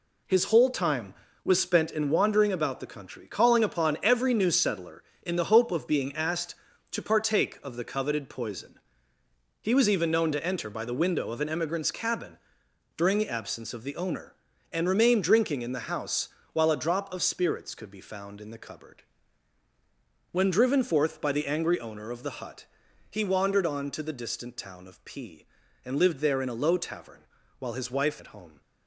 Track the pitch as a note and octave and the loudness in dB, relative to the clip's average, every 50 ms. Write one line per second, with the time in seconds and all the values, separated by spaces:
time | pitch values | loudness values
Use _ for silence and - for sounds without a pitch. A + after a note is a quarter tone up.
0 | _ _ _ _ _ _ F#3+ F3+ - - A3 A#3 B3 B3+ B3 - F#3 D#3+ C#3+ B2 | _ _ _ _ _ _ 2 2 2 6 8 8 8 6 4 0 0 2 0 0
1 | G#2 G2 - - - _ _ _ _ F#3 F#3 - - - - E3 D#3 D#3 - D#3 | -2 -8 -16 -20 -20 _ _ _ _ 2 2 2 4 4 4 4 4 2 -2 -2
2 | D3+ C#3 D3 E3+ G3+ G#3+ G3+ G#3+ G#3 G#3 G3 D#3+ D3+ C#3 B2+ - B2 - - A2+ | 0 2 2 2 2 4 4 4 4 4 2 0 -2 -2 -2 -6 -10 -12 -12 -14
3 | G2 - - F#2 F#2 - - - A3+ A#3+ A#3 A#3 A3 G3 - E3+ D#3+ D#3 D3 - | -14 -14 -16 -18 -16 -10 2 4 6 6 6 4 4 2 0 0 0 0 0 0
4 | - G#3 B3 A3+ B3 B3+ B3 G#3+ F#3+ F3 C#3+ - - C#3+ A2 F#2+ F2+ E2+ D#2+ D#2+ | 2 2 2 4 2 2 2 4 2 2 2 2 0 0 -2 -4 -8 -12 -14 -16
5 | _ _ _ _ _ - F3 F3 E3 E3 G#3+ A#3 A#3 A#3+ F3+ D#3 B2+ - D3+ C#3+ | _ _ _ _ _ -4 -2 -2 2 6 6 6 6 6 -2 -4 0 0 0 0
6 | C3 C3+ B2+ D#3 D#3 E3 F3 E3+ - - - _ _ _ _ _ _ _ - - | 0 -2 -4 -2 -2 -2 -2 -4 -6 -8 -12 _ _ _ _ _ _ _ -8 -8
7 | - - A3 G#3+ - - A3 G3 C#3+ - - - - C#3+ A#2+ A#2+ A2+ - - C#3 | -2 0 0 2 2 2 2 2 0 0 -4 -12 -12 -10 -8 -8 -8 -4 -4 -2
8 | C3 C#3+ D3 D3+ C#3 C3+ - - A#2+ A2 G2 F2+ - - - - _ _ _ _ | -2 0 -2 -2 -4 -6 -6 -4 -4 -4 -4 -8 -12 -16 -20 -20 _ _ _ _
9 | _ _ _ _ _ _ _ _ _ _ _ _ _ G#3+ A#3+ C#4 A#3+ G3 G3+ E3+ | _ _ _ _ _ _ _ _ _ _ _ _ _ 2 4 4 4 4 4 2
10 | E3 D#3+ D#3+ E3 E3 D#3+ C#3+ C#3+ - F3 F#3+ - - G#2+ G#2 A2+ A2+ A#2+ B2 C3+ | 2 2 2 2 2 2 0 -2 -2 -2 -4 -4 -4 -6 -6 -6 -4 -4 0 0
11 | E3 F#3+ F3+ C#3+ G#2+ G#2 A#2+ A#2 D3 D3+ D#3+ E3+ E3+ D3 E3 D#3+ D3 - - - | 0 2 2 0 -2 -2 -2 -4 -2 -2 -2 -2 -2 -2 -4 -4 -4 -4 -6 -4
12 | - A3+ A#3 E3+ A2 F2+ E2 _ _ _ _ _ _ _ _ _ _ _ _ - | -4 -4 -4 -4 -6 -14 -16 _ _ _ _ _ _ _ _ _ _ _ _ 0
13 | E3 F#3 G3+ G#3 G#3+ - B2 A#2 G#2+ - - - A2+ - - A2+ A#2 C#3 D3 E3 | 0 2 2 0 -2 -2 -4 -6 -6 -6 -10 -8 -8 -10 -10 -8 -8 -8 -6 -4
14 | F3+ F#3+ D3+ F#2 E2 - _ _ _ _ _ _ _ _ - E3 E3+ F3+ F#3+ G3+ | -4 -4 -4 -6 -8 -14 _ _ _ _ _ _ _ _ -4 -2 0 2 4 4
15 | A3+ A#3+ A#3+ A3 E3 E3+ G#3+ A3+ G#3+ - D3+ B2+ A#2+ B2 B2+ B2 - - F3 D3 | 6 6 4 4 6 4 4 4 4 0 -2 -4 -2 -4 -6 -6 -6 -6 -6 -6
16 | G#2+ - - - - - _ _ _ _ _ D#3 D#3+ D#3+ D#3 C3 B2 D#3 F3 G3 | -4 -4 -4 -6 -6 -8 _ _ _ _ _ 2 2 2 2 0 0 0 0 -2
17 | - - F#3 F3+ - - - - F3+ E3 B2 F2+ - - - - A2+ G2+ G#2 F#2+ | -2 -6 -6 -4 -4 -4 -2 0 0 0 0 -4 -8 -12 -12 -12 -14 -14 -14 -18
18 | - - A2 G2+ G2+ G2+ G2+ G2+ G#2+ G#2+ A2+ A2+ - - F#2 D#2 - - - - | -14 -12 -12 -10 -10 -12 -12 -12 -12 -12 -12 -14 -14 -16 -16 -16 -16 -20 -20 -20
19 | _ _ _ _ _ _ _ _ _ _ _ _ _ _ _ _ _ _ _ _ | _ _ _ _ _ _ _ _ _ _ _ _ _ _ _ _ _ _ _ _
20 | _ _ _ _ _ _ - F3+ F#3+ G3 E3 F#3 B3 B3 C4+ C4+ - - E3+ D3 | _ _ _ _ _ _ 0 2 2 4 6 4 4 6 4 2 2 4 4 2
21 | D3+ D#3+ - - - C#3+ C#3 D3 D3 C#3 D3 D#3+ E3 E3 F3 D#3+ B2+ A2+ G#2+ G#2 | 2 2 -2 -2 -2 0 0 0 0 0 -2 0 0 0 0 0 -2 -8 -10 -10
22 | G#2+ A2+ A#2+ A#2 B2+ C#3+ - - - D#2+ D2+ - - _ _ _ _ _ _ _ | -8 -8 -10 -6 -6 -8 -8 -8 -12 -12 -12 -16 -20 _ _ _ _ _ _ _
23 | - _ - G#3+ G#3+ F#3 F#3+ F#3 F#3+ G3 G3 G3 F3+ D#3+ C#3+ C#3 C#3 C#3+ - - | -20 _ -4 -4 0 0 2 2 2 2 2 2 2 2 -2 -2 -4 -4 -6 -6
24 | D3+ D#3 D3 A#2 A#2+ A2 - - A#2+ B2 - - - G2 F#2 F2+ F#2 F#2 F#2 _ | -6 -6 -6 -6 -6 -8 -8 -8 -10 -12 -10 -12 -12 -12 -14 -14 -16 -18 -18 _
25 | _ - - C#3+ B2+ G2 E2 - - _ _ _ _ _ _ _ _ B2 C3 D3 | _ -12 -10 -10 -10 -10 -12 -18 -20 _ _ _ _ _ _ _ _ -4 0 2
26 | F3 F#3 D#3 C3+ D3 D3 C3+ C3 C3 B2+ A#2+ A2+ C3+ D#3+ F3+ E3+ - - A2 F2 | 2 2 2 2 2 2 2 2 -2 -2 -2 0 2 2 2 2 -2 -6 -10 -12
27 | - - - - _ _ _ _ _ _ _ _ C3 B2 A2+ B2 A#2+ - B2 C3+ | -12 -18 -20 -20 _ _ _ _ _ _ _ _ -8 -6 -4 -6 -6 -4 -2 0
28 | C#3+ D3 C#3+ - F2+ - - G#2 F2+ D#2+ D#2 D2 _ _ _ _ _ | 0 0 -2 -4 -18 -18 -16 -18 -18 -18 -20 -20 _ _ _ _ _